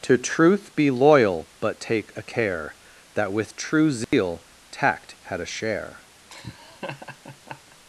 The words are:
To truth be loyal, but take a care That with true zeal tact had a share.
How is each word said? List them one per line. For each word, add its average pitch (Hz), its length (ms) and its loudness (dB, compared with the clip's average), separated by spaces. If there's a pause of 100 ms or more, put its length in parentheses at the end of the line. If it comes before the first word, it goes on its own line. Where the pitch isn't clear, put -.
To 131 140 4
truth 170 580 2
be 147 140 2
loyal, 120 580 4 (120)
but 104 200 -4
take 110 380 -4
a 107 60 -12
care 92 520 -4 (380)
That 104 180 -2
with 107 240 -4
true 156 360 2
zeal 110 520 -2 (280)
tact - 500 -2
had 95 180 -8
a 85 60 -6
share. 82 560 -8 (1900)